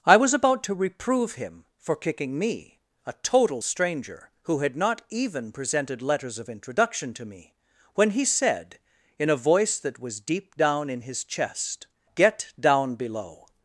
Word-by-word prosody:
I -, -, +12 dB
was 275 Hz, 0 st, +4 dB
about 265 Hz, -2 st, +3 dB
to 200 Hz, -, -2 dB
reprove 220 Hz, +5 st, -1 dB
him 85 Hz, 0 st, -11 dB
for 160 Hz, -, -2 dB
kicking 145 Hz, -3 st, -4 dB
me, 220 Hz, +3 st, -4 dB, 0.3 s
a -, -, -8 dB
total 250 Hz, -3 st, +3 dB
stranger, 175 Hz, -4 st, -3 dB
who 160 Hz, -4 st, -1 dB
had 145 Hz, -1 st, -2 dB
not 215 Hz, +6 st, +1 dB
even 215 Hz, -, -4 dB
presented 135 Hz, 0 st, -3 dB
letters 130 Hz, -4 st, -2 dB
of 115 Hz, -, -12 dB
introduction 130 Hz, -, -1 dB
to 120 Hz, -1 st, -12 dB
me, 95 Hz, -6 st, -19 dB, 0.4 s
when 210 Hz, +1 st, +5 dB
he 275 Hz, +6 st, 0 dB
said, 265 Hz, -, +2 dB, 0.4 s
in 150 Hz, 0 st, 0 dB
a 155 Hz, -, +5 dB
voice 185 Hz, -, +3 dB
that -, -, -6 dB
was 120 Hz, -4 st, -8 dB
deep 185 Hz, -, -5 dB
down 150 Hz, -1 st, +2 dB
in 125 Hz, -2 st, -6 dB
his 125 Hz, 0 st, -6 dB
chest, -, -, -4 dB, 0.3 s
"get -, -, +4 dB
down 135 Hz, -3 st, +4 dB
below." 110 Hz, -9 st, -9 dB
150 Hz, 165 wpm, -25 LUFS, 125-210 Hz, 0.4 s, I